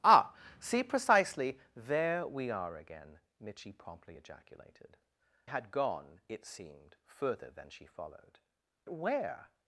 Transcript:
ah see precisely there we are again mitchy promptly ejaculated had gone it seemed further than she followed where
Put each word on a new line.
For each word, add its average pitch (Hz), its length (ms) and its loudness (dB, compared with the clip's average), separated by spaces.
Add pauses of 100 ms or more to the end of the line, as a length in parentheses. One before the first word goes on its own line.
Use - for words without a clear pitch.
ah - 300 10 (260)
see - 220 0
precisely 196 760 4 (160)
there 160 500 0
we 135 240 -4
are 87 280 -4
again 76 420 -16 (200)
mitchy 104 320 -12
promptly 85 460 -16
ejaculated - 800 -20 (500)
had 120 240 -6
gone 87 580 -2
it - 160 -10
seemed 73 600 -18
further 113 480 -4
than 71 180 -16
she - 160 -20
followed - 540 -14 (500)
where 185 600 -6 (160)